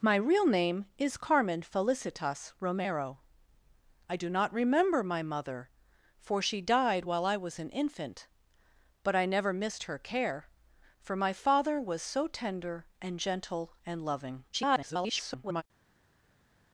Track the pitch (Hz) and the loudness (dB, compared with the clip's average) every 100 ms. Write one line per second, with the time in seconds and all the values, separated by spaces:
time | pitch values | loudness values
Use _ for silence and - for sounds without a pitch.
0 | 220 202 233 392 370 185 175 180 202 - | 4 4 4 6 6 4 2 0 -6 -4
1 | 277 - - 302 202 170 - 196 208 262 | -4 -2 2 4 4 -2 -2 0 0 0
2 | 180 - 151 143 - - 185 185 190 160 | -4 -4 -4 -4 -10 -4 -2 0 -2 -2
3 | 135 135 _ _ _ _ _ _ - _ | -4 -8 _ _ _ _ _ _ -20 _
4 | - 175 175 185 202 226 240 294 381 311 | -6 -4 0 2 2 2 4 4 6 4
5 | 190 170 160 147 139 127 123 _ _ _ | 2 -2 0 -2 -4 -8 -8 _ _ _
6 | _ _ - 202 190 208 180 247 254 185 | _ _ -2 0 0 -4 2 4 4 2
7 | 175 175 185 208 180 165 160 240 294 - | 0 0 0 0 -4 -8 -6 -2 -2 -2
8 | 139 92 - _ _ _ _ _ _ _ | -10 -10 -20 _ _ _ _ _ _ _
9 | - 185 185 190 202 185 214 - - 143 | 0 2 2 2 0 -2 -4 -6 -10 -10
10 | - 247 226 139 - _ _ _ - _ | -6 -2 -2 -4 -12 _ _ _ -20 _
11 | - 190 190 190 277 277 294 294 214 165 | -6 -2 -2 0 4 4 4 -2 -2 -4
12 | - 269 311 - 233 185 175 170 - _ | -2 -2 -2 -4 -6 -4 -6 -8 -12 _
13 | 185 175 196 185 - 170 165 _ - 170 | -8 -4 -2 -4 -4 -6 -6 _ -10 -6
14 | 151 143 131 131 - - 277 262 - 170 | -4 -4 -6 -10 -8 -2 2 2 0 -2
15 | 196 - - 127 202 170 - _ _ _ | -2 -4 -6 -8 -4 -4 -6 _ _ _
16 | _ _ _ _ _ _ _ | _ _ _ _ _ _ _